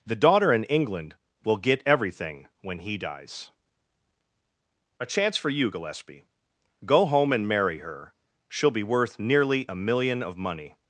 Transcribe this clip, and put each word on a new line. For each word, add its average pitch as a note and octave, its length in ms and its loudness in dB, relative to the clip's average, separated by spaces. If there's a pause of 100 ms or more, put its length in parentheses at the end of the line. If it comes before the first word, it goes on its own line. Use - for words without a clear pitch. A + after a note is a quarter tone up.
The A2+ 120 -4
daughter E3+ 360 6
in A2+ 120 4
England G#2 500 -2 (320)
will A2 120 2
get C3 280 0
everything F2 640 -2 (140)
when F2+ 180 -8
he G2+ 180 -8
dies. D2 540 -12 (1500)
A B2 60 -6
chance G3+ 320 -2
for - 120 -2
you, C#3 200 0
Gillespie. D2+ 580 -10 (600)
Go D3+ 200 6
home C#3+ 280 2
and G#2+ 140 0
marry G2 320 0
her, D2+ 340 -14 (340)
she'll - 240 2
be A2 120 -2
worth A#2 360 0
nearly C3+ 480 2
a F#2 80 -10
million B2 480 -2
of F2 140 -8
money." E2+ 400 -8 (140)